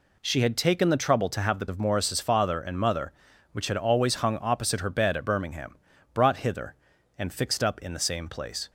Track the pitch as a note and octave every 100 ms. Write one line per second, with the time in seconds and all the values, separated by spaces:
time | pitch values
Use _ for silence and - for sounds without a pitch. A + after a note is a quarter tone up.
0 | _ _ - C#3 A#2 A#2 E3 F3+ F3+ D3
1 | - B2+ F#2+ - G2+ G2+ F#2+ F#2 G#2 G#2
2 | - F2+ - A2 G2 E2+ - F2+ A2+ E2+
3 | C#2 _ _ _ _ G#2+ - F#2+ G#2+ A#2+
4 | B2 - A2+ A2 A2+ A#2+ A2 G#2+ F#2+ G2+
5 | G#2+ D#2+ C#2 G2+ F2 E2+ B1 - _ _
6 | _ - C3 - A#2+ E2 A#1 _ _ _
7 | _ - F#2+ - B2+ - A2 - F#2 E2+
8 | - E2+ D#2+ - B1+ - -